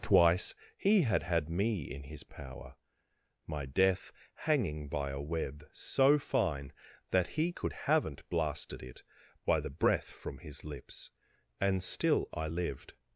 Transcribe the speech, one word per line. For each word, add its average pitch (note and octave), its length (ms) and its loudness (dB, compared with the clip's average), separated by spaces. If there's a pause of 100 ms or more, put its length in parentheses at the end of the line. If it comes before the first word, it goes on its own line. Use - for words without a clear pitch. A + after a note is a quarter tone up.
Twice F2 540 4 (220)
he G#3 260 4
had G2 200 2
had E2+ 260 0
me G2 340 0
in C2+ 200 -6
his C#2+ 200 -8
power, C2 520 -10 (720)
my D2 180 -4
death F#2 460 2 (240)
hanging D#2+ 520 0
by C#2+ 240 -2
a C#2 100 -4
web D2+ 500 -4
so C#3 460 2
fine D#2 560 -2 (380)
that F#2 160 2
he E3+ 240 -2
could F2+ 240 -4
haven't A#2 560 -2
blasted D#2 540 -2
it B1+ 200 -12 (420)
by D#2+ 160 2
the D2 100 2
breath F#2 340 2
from - 340 -8
his D2 260 -10
lips, - 460 -8 (500)
and F#2+ 220 2
still C3+ 500 0
I D#2+ 160 -2
lived. E2 480 -4 (200)